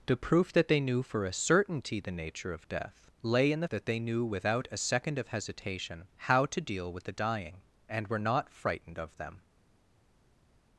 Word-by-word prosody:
The 130 - +4
proof 175 +7 +4
that 170 -2 +6
they 155 -1 +6
knew 125 -2 +1
for 110 -6 -2
a 95 - -4
certainty 155 - +3
the 100 - -9
nature 80 -3 -6
of - - -13
death - - -8
lay 125 +5 +5
in 155 - 0
the 170 - 0
that - - -4
they 115 -1 0
knew 115 +1 0
without 110 +3 0
a - - -6
second 130 +6 +1
of 120 - -5
hesitation 95 -4 -6
how 130 0 +5
to 185 - -3
deal 95 - -5
with 90 0 -11
the 105 - -7
dying, 95 -3 -3 0.2
and 110 -2 -4
were 110 - 0
not 110 +2 +1
frightened 85 0 -4
of 80 0 -8
them. - - -11
115 Hz, 195 wpm, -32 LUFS, 95-130 Hz, 0.2 s, that